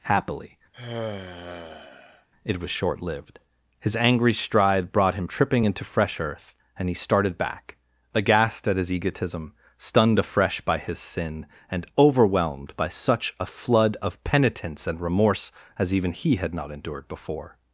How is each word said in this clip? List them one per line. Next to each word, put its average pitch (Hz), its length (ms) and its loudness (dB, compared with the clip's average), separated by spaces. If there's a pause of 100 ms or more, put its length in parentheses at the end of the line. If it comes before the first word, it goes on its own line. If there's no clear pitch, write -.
Happily, - 560 -2 (1900)
it 92 160 -4
was 85 100 -8
short 80 320 -4
lived. 76 380 -10 (400)
His 110 160 -2
angry 120 380 4
stride 98 580 2
brought 95 240 2
him 92 120 -4
tripping 123 380 0
into 101 200 -2
fresh - 360 -2
earth, 76 340 -8 (220)
and 90 120 -4
he 87 60 -4
started 101 420 0
back, - 400 -6 (360)
aghast 110 540 2
at 95 100 2
his 90 160 -2
egotism, 87 600 -4 (240)
stunned 113 420 4
afresh - 420 0
by 85 180 -2
his - 200 -6
sin, 80 480 -6 (240)
and 92 160 -4 (100)
overwhelmed 95 800 4
by 80 120 -2
such - 500 -2
a 90 60 -4
flood 110 520 2
of - 260 -6
penitence 113 640 0
and 82 140 -4
remorse 95 500 2 (280)
as 95 140 0
even 90 200 0
he 131 240 0
had 82 180 -4
not 73 160 -6
endured 71 380 -10
before. - 480 -10 (160)